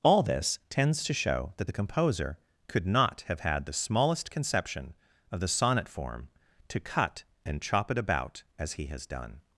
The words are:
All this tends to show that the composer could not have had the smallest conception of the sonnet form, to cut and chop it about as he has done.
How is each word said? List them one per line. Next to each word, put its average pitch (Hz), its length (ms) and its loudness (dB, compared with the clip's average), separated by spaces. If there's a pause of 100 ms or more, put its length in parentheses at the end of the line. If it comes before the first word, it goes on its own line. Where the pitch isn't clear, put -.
All 180 200 8
this 71 340 0 (120)
tends 147 340 2
to - 100 -2
show 64 440 0
that 98 100 -2
the - 80 -4
composer 101 640 0 (300)
could 92 180 0
not 120 400 2
have 85 140 -2
had 73 240 0
the 71 80 -8
smallest 139 580 0
conception 87 640 -4 (360)
of 90 100 -4
the 90 80 0
sonnet 120 400 2
form, 62 400 -8 (400)
to - 100 -6
cut - 460 -2 (200)
and 73 160 -4
chop 104 300 0
it 120 80 0
about 82 440 -2 (140)
as - 160 -4
he 73 140 -6
has 69 200 -10
done. 62 340 -10 (160)